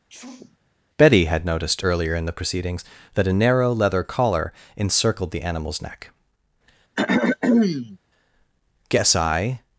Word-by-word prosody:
Betty 115 - +7
had 80 +1 -3
noticed 80 0 -2
earlier 85 -3 -1
in 85 -1 -5
the 85 - -6
proceedings 90 0 -5 0.3
that 100 - 0
a 95 - 0
narrow 125 +4 +2
leather 100 -5 0
collar - - -2 0.2
encircled 100 -2 +1
the - - -8
animal's 80 -3 -6
neck. - - -15 2.8
"Guess - - +5
I 90 +10 -2
90 Hz, 110 wpm, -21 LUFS, 80-105 Hz, 2.8 s, Betty